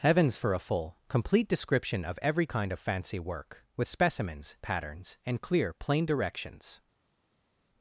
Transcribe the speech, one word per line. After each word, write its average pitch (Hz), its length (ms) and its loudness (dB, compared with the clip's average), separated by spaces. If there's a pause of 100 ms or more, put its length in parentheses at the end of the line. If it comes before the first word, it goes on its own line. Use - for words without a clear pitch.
Heavens, 156 340 6
for 101 200 0
a - 20 -2
full, 85 380 -2 (140)
complete 196 380 4
description - 560 0
of 82 200 -4
every 156 240 2
kind 101 240 -2
of - 80 -4
fancy 95 400 -2
work, 82 480 -8 (100)
with 123 100 0
specimens, 87 760 0
patterns, 85 560 -6 (100)
and 123 140 -2
clear, 127 320 0
plain 151 320 0
directions. - 800 -4 (1000)